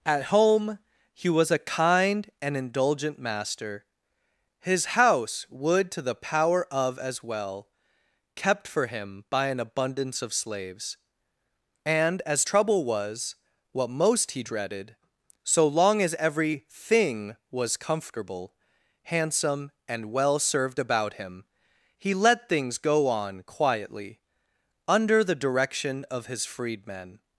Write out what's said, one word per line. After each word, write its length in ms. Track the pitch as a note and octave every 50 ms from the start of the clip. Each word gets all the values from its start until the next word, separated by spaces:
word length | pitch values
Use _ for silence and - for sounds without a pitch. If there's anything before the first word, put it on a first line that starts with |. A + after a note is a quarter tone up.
| _
At 200 | D#3+ D3+ C#3+ C3
home 540 | - G3 G#3 A3 A3 A3 A3 G#3+ G#3+ G#3+ - _ _ _ _ _ _ _
he 160 | - - F3+
was 220 | E3 D#3+ E3 -
a 80 | E3 D3
kind 680 | - - - - D#3+ E3+ F3+ F3+ F#3+ G3 G3+ G#3 G3+ - _ _
and 160 | C#3+ C#3+ C#3+
indulgent 640 | C3+ C3 B2 A#2 C#3 C3 C#3+ D3+ C#3 D3 D#3 D3 -
master. 680 | B2+ A#2 G#2+ G#2 G#2 - - - A2 G#2+ G2+ G2+ _ _ _ _ _ _ _ _ _ _ _ _ _ _ _ _
His 260 | - F3+ F#3 F3 -
house 600 | - - A3+ B3 A#3+ F#3 C3 A2+ - - - - _
would 420 | - C3 C#3 D#3+ F3 F#3+ G3 F3+
to 100 | - F3
the 140 | C3+ B2 A2
power 520 | _ - - D#3 D#3 D#3+ E3+ F3 F3+ F3 _
of 260 | C3+ C3+ C3 C3 B2+
as 260 | C3 B2+ C3 B2+ - -
well 460 | A#2 A2 G#2+ G#2 G2 G2 G2+ G#2 _ _ _ _ _ _ _ _ _ _ _ _ _ _
kept 320 | - - G3 G3+ G3+ _
for 200 | - - D#3 C3
him 380 | A2+ B2 A2 G2+ G2+ G2 G2 G#2 _
by 180 | C3+ C3+ C3+
an 120 | C#3 C3 B2
abundance 640 | A#2 A2 _ C3+ C3 C3 C3+ C3+ C3+ C3 B2 -
of 120 | C3 A2 -
slaves; 640 | - - A2+ G#2+ G2+ F#2+ F#2 F#2 G#2+ - - - _ _ _ _ _ _ _ _ _ _ _ _ _ _ _ _ _ _
and, 360 | D3+ D#3+ D#3 D#3+ E3 F3+ F#3 -
as 200 | D#3 D3 C#3
trouble 420 | - - - G3+ G#3+ G#3+ G#3+ F#3+ C#3+
was 520 | A#2+ A2 G#2 G2+ G#2 A2 A#2+ - - - _ _ _ _ _ _ _
what 160 | _ C3 B2+ A#2
most 440 | B2 C#3 E3+ G#3+ B3 A3 - -
he 100 | - C3
dreaded, 540 | A#2 - A#2 G#2+ G2+ F#2 G2+ G2 G2 A2 - _ _ _ _ _ _ _ _ _ _
so 240 | - - E3+ D#3+
long 340 | D3 C#3+ E3 F3+ G3+ G#3+ G#3+
as 140 | G3 D#3+ D3
every 500 | - D#3 D#3+ D3 D#3 D#3+ D#3 D#3 C3+ _ _
thing 680 | - - - - A3 A3+ G#3 D3+ A#2 G#2+ G#2 G2+ A2+ _ _ _
was 260 | - B2+ B2 A2+ -
comfortable, 800 | - - - D#3+ D#3+ - - - A#2 G2+ F2+ F#2+ F2+ F2+ - _ _ _ _ _ _ _ _ _ _ _
handsome, 680 | - E3+ E3 D#3+ D#3+ - - - D3+ C#3+ C#3+ C#3+ C#3 _ _ _
and 240 | - A#2+ A2+ A2 G#2+
well 280 | A2+ C3 C#3 C#3+ C#3+ D3+
served 400 | - - - C#3 C3 C3 B2+ -
about 360 | B2+ A#2 A#2+ A2 G#2+ G#2 -
him, 300 | - G2+ F#2 F2+ F#2 - _ _ _ _ _ _ _ _ _ _
he 180 | _ - G3 G3
let 340 | F#3 G3+ A#3 A#3+ A#3 - -
things 300 | F3+ D3+ C3+ B2 A#2 -
go 280 | - D3+ D3 D3+ C#3+
on 360 | C3 A#2 G#2+ G2+ G2 F#2+ F#2 F#2
quietly, 800 | - - - D3+ C3+ A#2+ G#2+ G2+ - A2 G#2+ G2+ G2 G#2+ _ _ _ _ _ _ _ _ _ _ _ _ _ _
under 360 | - F3+ A3 A3 G#3+ A3 A3 A3
the 120 | F3+ F3
direction 680 | C3 C3+ C3+ B2+ C3 C3+ - - - - C#3 C3 C3+ C#3
of 220 | - C3 B2 A2+
his 180 | A#2 B2+ A2 -
freedmen. 720 | - - - B2 A#2 A2+ G2+ G2 G#2 G2 F#2 F#2 F2+ F#2+ A2 _ _ _